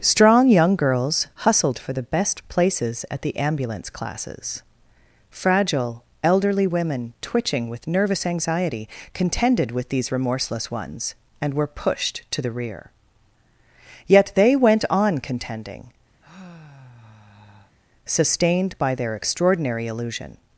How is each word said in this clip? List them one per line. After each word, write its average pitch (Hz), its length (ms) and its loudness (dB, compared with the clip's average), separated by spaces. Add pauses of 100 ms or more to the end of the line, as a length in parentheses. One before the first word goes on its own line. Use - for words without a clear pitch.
Strong 233 440 6
young 185 280 6
girls 135 600 0
hustled - 420 2
for - 160 -8
the 131 80 -4
best 165 480 -2
places 175 600 -2
at - 100 -6
the - 160 -4
ambulance 135 500 -4
classes. - 760 -10 (680)
Fragile, 151 720 0 (220)
elderly 196 420 2
women, 160 560 -2
twitching 127 480 -2
with 120 180 -10
nervous 190 380 0
anxiety, 165 640 -2 (240)
contended 180 560 0
with 127 200 -4
these 131 220 -2
remorseless 127 600 -4
ones 107 420 -8 (260)
and 147 140 -2
were 147 140 0
pushed - 640 -4
to - 100 -4
the 123 80 -4
rear. 113 400 -8 (1160)
Yet 196 260 6
they 226 220 6
went 220 340 4
on 196 300 2
contending, 117 720 -8 (2250)
sustained 175 720 0
by 131 160 0
their 117 200 -4
extraordinary 135 720 0
illusion. 113 520 -8 (200)